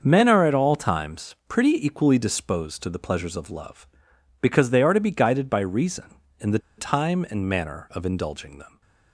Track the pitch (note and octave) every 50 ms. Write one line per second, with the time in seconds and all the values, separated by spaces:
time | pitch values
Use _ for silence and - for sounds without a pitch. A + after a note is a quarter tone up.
0 | - C3+ D#3 G3 A#3+ A#3+ A3+ G3 E3+ D3+ C#3 C3+ C3+ C#3+ D3 C#3+ - - F2 D#2
1 | D#2 D#2 D#2+ - - - - _ _ _ - A#3 B3 D4 D#4+ - - C#3+ - -
2 | D3+ D3 C3+ B2 A2+ G2+ - - - - G2 E2+ D#2+ D#2 - - - F2+ E2+ F2
3 | - - F#2 E2+ F2 E2+ E2+ F2+ D2+ - F#2+ D#2+ C#2+ - - - - _ _ _
4 | _ _ _ _ _ _ _ _ - B2+ - D#3 C3+ A#2+ B2+ B2 C3 D#3+ G3 G#3+
5 | G#3 G#3+ - - B2+ A2+ C3 C#3 C3+ C3 A#2 G#2 G2 F#2 F#2 A2+ D#3 F#3 - -
6 | - - - _ _ _ _ _ - G#2 G#2 G#2 _ _ _ _ - - - C#3+
7 | D3+ E3 F3+ F3+ F3 - A2 G#2 F#2+ F#2+ F#2+ F2+ E2 D2+ C#2+ D2+ - _ - E2+
8 | F2 F#2 F#2 F2+ - D2+ D2+ - - D2 C#2+ C#2+ - - _ _ _ _ _ _
9 | _ _